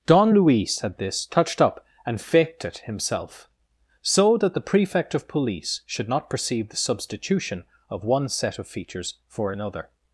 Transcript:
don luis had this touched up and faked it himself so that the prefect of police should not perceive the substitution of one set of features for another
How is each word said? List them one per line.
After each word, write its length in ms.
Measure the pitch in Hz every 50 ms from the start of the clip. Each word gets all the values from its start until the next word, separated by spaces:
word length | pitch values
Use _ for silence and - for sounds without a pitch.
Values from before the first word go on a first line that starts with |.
| _
don 300 | - 160 185 214 226 220
luis 460 | 202 185 156 127 110 92 - - -
had 180 | - 104 87
this 280 | - 101 95 - - -
touched 360 | _ - 175 165 - - -
up 240 | 156 113 - - _ _ _ _ _
and 160 | 127 117 104
faked 440 | - - - 165 160 160 165 _ -
it 140 | - - -
himself 720 | - - 107 98 - - 113 90 85 - - - - _ _ _ _ _ _ _ _ _ _ _
so 360 | _ - - 190 196 214 233
that 160 | 220 - 185 -
the 80 | -
prefect 520 | - - - 202 202 185 - 180 165 - -
of 140 | 139 -
police 540 | - - 151 139 117 95 82 - - - - _
should 240 | - - - 110 104
not 200 | 127 147 - -
perceive 400 | - - - - 127 113 107 -
the 80 | -
substitution 880 | - - - 117 101 - - 110 101 - - 190 185 - - - 87 - _ _ _ _ _
of 140 | 110 92 95
one 260 | 110 127 139 143 120
set 300 | - - - 107 - -
of 80 | -
features 480 | - - 104 90 - - 95 90 - - _ _
for 240 | _ - - 107 98
another 400 | 98 101 104 101 - 82 - _ _ _ _ _